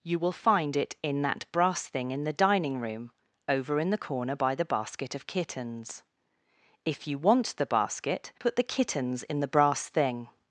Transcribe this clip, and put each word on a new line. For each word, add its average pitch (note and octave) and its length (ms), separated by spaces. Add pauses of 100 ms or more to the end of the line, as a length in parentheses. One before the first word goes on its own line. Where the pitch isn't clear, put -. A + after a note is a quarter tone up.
You E3+ 140
will E3+ 140
find E3+ 440
it - 280
in C#3+ 180
that - 300
brass F3 360
thing B2+ 220
in C#3 140
the D3+ 100
dining E3+ 460
room A#2 320 (360)
over C#3 320
in E3+ 120
the G#3 60
corner C3 380
by C3+ 200
the E3 100
basket B2 480
of - 140
kittens. A#2+ 760 (800)
If - 200
you C#3+ 140
want A3+ 380
the C#3+ 100
basket - 720
put - 160
the B3 80
kittens B2+ 600
in D3 180
the C#3 80
brass D3 400
thing. B2 420 (180)